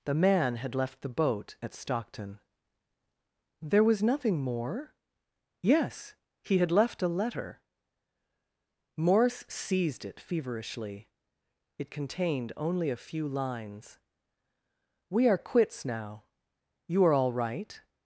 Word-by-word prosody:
The 140 Hz, -, 0 dB
man 170 Hz, -7 st, +4 dB
had 125 Hz, +1 st, -6 dB
left 130 Hz, 0 st, -3 dB
the 135 Hz, -, -6 dB
boat 120 Hz, -5 st, -1 dB
at -, -, -8 dB
Stockton. 105 Hz, -3 st, -6 dB, 1.2 s
There 200 Hz, +7 st, +5 dB
was 220 Hz, -2 st, +4 dB
nothing 225 Hz, -, +2 dB
more? 130 Hz, -, -5 dB, 0.7 s
Yes! 320 Hz, +3 st, +2 dB, 0.3 s
he 195 Hz, -, +3 dB
had 180 Hz, -2 st, +2 dB
left 210 Hz, +2 st, +3 dB
a -, -, +4 dB
letter. 200 Hz, +8 st, -4 dB, 1.4 s
Morse 215 Hz, +10 st, +3 dB
seized 180 Hz, -8 st, -2 dB
it -, -, -11 dB
feverishly. 115 Hz, -, -6 dB, 0.7 s
It 145 Hz, -1 st, -8 dB
contained 145 Hz, -4 st, -3 dB
only 165 Hz, +1 st, -1 dB
a 125 Hz, -, -3 dB
few 155 Hz, +4 st, -6 dB
lines: 120 Hz, -7 st, -6 dB, 1.1 s
We 230 Hz, +7 st, +4 dB
are 205 Hz, -5 st, +5 dB
quits 230 Hz, -, +2 dB
now. 110 Hz, -4 st, -7 dB, 0.6 s
You 185 Hz, +2 st, +5 dB
are 165 Hz, -, +7 dB
all 130 Hz, -2 st, +3 dB
right. 125 Hz, -, -4 dB
150 Hz, 120 wpm, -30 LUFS, 120-195 Hz, 1.4 s, are